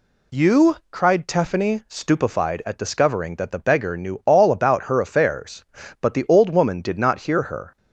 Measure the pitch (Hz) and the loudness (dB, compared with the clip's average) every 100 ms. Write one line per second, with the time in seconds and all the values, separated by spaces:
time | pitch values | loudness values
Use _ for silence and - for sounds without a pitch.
0 | _ _ _ 131 165 254 330 320 _ - | _ _ _ 0 4 6 4 2 _ 0
1 | 180 185 - 175 165 185 208 214 _ - | 2 2 -2 -4 -2 -2 -2 -4 _ -12
2 | - 156 123 - 82 87 101 - 101 - | -2 0 0 -2 -4 -4 -8 -8 -8 0
3 | 147 104 85 85 90 90 - 147 98 87 | 0 0 -6 -8 -8 -4 0 0 -2 -6
4 | 92 95 - 165 208 107 131 131 - 131 | -8 -4 2 4 4 2 0 0 0 -2
5 | 98 147 135 69 - - _ - - - | 0 0 0 -2 -14 -20 _ -20 -20 -4
6 | 117 131 - 175 214 170 135 90 92 92 | -4 -2 4 4 4 2 0 -2 -6 -2
7 | 127 - - 160 135 64 - _ _ | 0 -2 -2 -4 -4 -10 -14 _ _